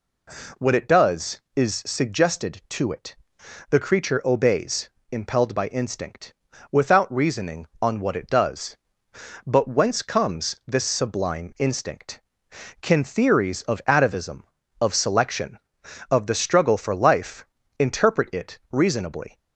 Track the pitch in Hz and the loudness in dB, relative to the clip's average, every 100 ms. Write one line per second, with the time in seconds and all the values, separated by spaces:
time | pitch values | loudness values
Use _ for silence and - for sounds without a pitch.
0 | _ _ _ - - - 127 123 - 175 | _ _ _ -20 -18 -2 2 2 4 6
1 | 113 85 - - _ - 120 - - - | 6 0 -8 -12 _ 0 0 -2 -8 -4
2 | 123 101 170 - 92 82 _ - 123 82 | -4 2 0 0 -8 -8 _ -4 -4 -4
3 | - - _ _ - - - 143 - 190 | -12 -20 _ _ -20 -20 0 0 2 0
4 | - 127 127 123 123 92 87 - - _ | 0 -2 0 2 4 2 -2 -8 -8 _
5 | _ 117 104 123 120 104 101 127 123 - | _ -8 -2 0 0 -2 -4 -4 -4 -6
6 | 80 - - _ _ - - 139 139 185 | -12 -14 -20 _ _ -20 0 0 6 4
7 | 190 127 160 123 90 80 82 _ 117 110 | 4 0 -2 -2 -8 -10 -16 _ -2 -2
8 | 98 90 - 127 87 65 - - _ _ | -4 -4 0 2 2 -4 -14 -16 _ _
9 | _ - - - - 131 131 123 214 240 | _ -20 -20 -14 2 2 2 2 2 0
10 | - 214 143 82 - - - 127 - - | -2 0 0 -2 -6 -8 -4 -4 -2 -4
11 | 117 98 92 80 87 - 135 120 - - | -4 -2 -4 -4 -10 -4 -4 -2 -8 -12
12 | - - _ _ _ - - - - 160 | -16 -20 _ _ _ -20 -20 -14 2 2
13 | 135 - 262 165 95 90 - 107 - 147 | 2 0 4 4 2 -4 -6 -4 2 4
14 | 127 90 85 69 _ _ _ _ 113 - | 2 0 -8 -14 _ _ _ _ -2 0
15 | 110 101 131 - 76 - _ _ - - | 0 0 0 -4 -8 -12 _ _ -20 -20
16 | - 127 107 113 - 175 139 107 - 92 | 0 0 0 -4 2 4 4 0 0 2
17 | 135 107 - - - _ _ _ 135 - | 2 2 -2 -16 -20 _ _ _ -2 2
18 | 220 220 - 90 - - _ 127 190 123 | 2 2 -4 -6 -8 -18 _ 0 0 0
19 | 87 78 - _ _ | -6 -10 -14 _ _